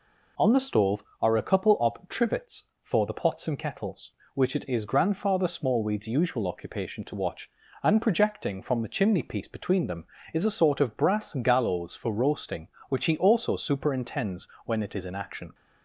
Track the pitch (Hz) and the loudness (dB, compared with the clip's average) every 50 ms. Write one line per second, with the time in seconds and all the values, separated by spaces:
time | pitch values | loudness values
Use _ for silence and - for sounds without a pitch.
0 | _ _ _ _ _ _ _ - 143 202 247 269 - - - 110 101 95 101 - | _ _ _ _ _ _ _ 2 4 6 6 4 2 2 2 2 4 4 0 -2
1 | _ _ _ _ - 113 113 110 107 - 190 185 - 214 208 - 120 117 - - | _ _ _ _ 2 2 2 2 2 2 0 4 4 4 4 4 2 -2 -2 -4
2 | - _ - - 240 214 - - - - - - - _ _ _ _ - - 113 | -14 _ -2 0 0 0 0 -4 -4 -4 -6 -6 -6 _ _ _ _ 0 0 0
3 | 104 - - - - 160 - - - - 147 - - 147 - - - 95 95 - | 2 0 -4 -2 -2 -2 -2 0 -4 -4 -4 -4 -6 -8 -8 -6 -8 -8 -8 -10
4 | - - _ _ _ _ _ 139 131 120 - 127 - - 127 113 107 - - 135 | -14 -14 _ _ _ _ _ 0 0 0 0 -4 -4 -2 -2 -2 -2 0 0 2
5 | 165 202 196 - - - 190 92 95 - - - - 131 127 117 107 107 107 101 | 2 2 0 0 0 0 2 2 0 -2 -2 -2 -2 0 0 0 0 0 -2 -2
6 | - 110 117 147 180 165 - 120 101 90 - - - - - 110 95 87 - - | -2 -2 0 2 0 0 0 -2 -2 -2 -4 -4 -12 -8 -6 -6 -6 -6 -6 -10
7 | 101 - - 101 95 87 - - - _ _ _ _ - - - - 147 202 220 | -10 -8 -4 -2 -2 -2 -4 -6 -18 _ _ _ _ -20 -14 -2 0 2 2 4
8 | - 220 175 - 208 214 - - - 110 95 95 - - 127 117 113 - - - | 2 2 2 2 0 0 0 -6 -6 -6 -6 -6 -4 -4 -2 -2 -2 -4 -2 0
9 | 196 220 220 165 - - - 104 - - - - - - 185 190 147 92 87 85 | 2 2 2 2 0 -2 -6 -6 -6 -6 -14 -10 -2 0 0 0 0 -2 -4 -6
10 | 80 _ - - - - - 160 101 110 - - 170 151 139 - 143 117 - - | -8 _ -20 -20 -18 -6 -4 -2 0 0 2 4 4 4 4 2 0 -2 2 0
11 | 143 175 202 214 - - - 131 113 127 123 127 120 101 90 87 87 85 - - | 2 2 2 0 -2 -2 -4 0 2 4 4 4 4 2 0 0 -2 -6 -10 -6
12 | - 117 104 107 127 143 151 - - - - 85 82 _ _ - - _ - - | -4 -2 0 2 2 2 2 0 -4 -6 -8 -8 -8 _ _ -20 -6 _ -2 0
13 | - - 156 - 180 196 233 226 - - 101 92 - - 143 139 - 151 135 131 | 2 0 0 4 4 4 4 4 2 -2 -2 -2 0 0 -2 0 0 -2 -2 0
14 | 123 - - 147 123 101 92 87 - - - - _ - 117 110 107 98 - 101 | -4 -4 -4 -4 -2 -2 -4 -6 -8 -12 -14 -16 _ -2 -2 -2 -2 -2 -4 -6
15 | 90 90 90 98 98 - - - 90 85 - _ _ _ _ _ | -4 -4 -6 -6 -8 -8 -10 -12 -12 -14 -16 _ _ _ _ _